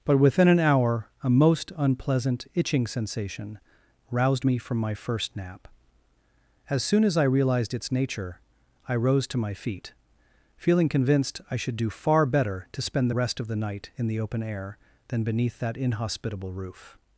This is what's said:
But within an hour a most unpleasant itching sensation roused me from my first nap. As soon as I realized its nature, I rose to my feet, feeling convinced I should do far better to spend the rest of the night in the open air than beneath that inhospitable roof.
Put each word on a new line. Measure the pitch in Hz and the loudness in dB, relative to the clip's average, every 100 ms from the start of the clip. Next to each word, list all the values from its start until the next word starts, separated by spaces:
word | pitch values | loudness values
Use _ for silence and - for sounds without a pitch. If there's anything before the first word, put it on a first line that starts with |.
But | - 139 | 2 6
within | 139 - 180 | 6 6 6
an | 175 | 6
hour | 156 135 120 117 - _ | 4 4 2 0 -6 _
a | 135 | 2
most | 123 156 165 - - | 6 6 4 -4 -2
unpleasant | 139 127 - 131 127 123 - | 0 0 0 0 0 -4 -4
itching | 175 - 139 117 | -4 0 0 0
sensation | 123 107 - 98 - 104 107 _ _ _ _ _ | -4 -6 -6 -8 -8 -12 -12 _ _ _ _ _
roused | 120 131 135 | -2 0 2
me | 135 123 | 0 0
from | - 120 | -2 -4
my | 110 | -2
first | 104 - 113 - | -6 -6 -6 -6
nap. | 101 92 95 - _ _ _ _ _ _ _ _ _ - | -10 -12 -16 -20 _ _ _ _ _ _ _ _ _ -4
As | 135 | -4
soon | - 208 | 2 2
as | 214 165 | 4 4
I | |
realized | 139 135 135 123 113 | 2 4 2 0 -2
its | 120 - | -6 -4
nature, | 127 131 - 92 87 _ _ _ _ - | -2 -2 -6 -10 -12 _ _ _ _ -4
I | |
rose | 120 123 139 127 | 0 2 2 0
to | 127 | -4
my | 107 | -4
feet, | 95 - 92 - _ _ _ _ _ _ _ | -4 -6 -8 -12 _ _ _ _ _ _ _
feeling | - 175 160 | 2 4 4
convinced | 143 127 143 135 - - | 2 4 2 2 -8 -8
I | 127 | -6
should | - 113 | -4 -2
do | 113 | -4
far | - - 156 | -2 2 4
better | 143 143 107 92 - | 4 2 0 -4 -10
to | - | -10
spend | - 143 123 | -4 -2 0
the | |
rest | 117 123 - | 0 -2 -4
of | 110 | -6
the | 107 | -4
night | 107 101 - - | -4 -6 -12 -6
in | 117 | -4
the | 110 | -2
open | 107 117 | -4 -4
air | 110 104 98 - _ _ - | -6 -8 -10 -14 _ _ -6
than | 117 | -4
beneath | 110 110 120 - | -2 0 -2 -4
that | 117 113 | -8 -2
inhospitable | 127 107 110 - 117 101 95 | -4 -2 -4 -6 -8 -8 -8
roof. | 92 92 - - - _ | -8 -10 -12 -20 -20 _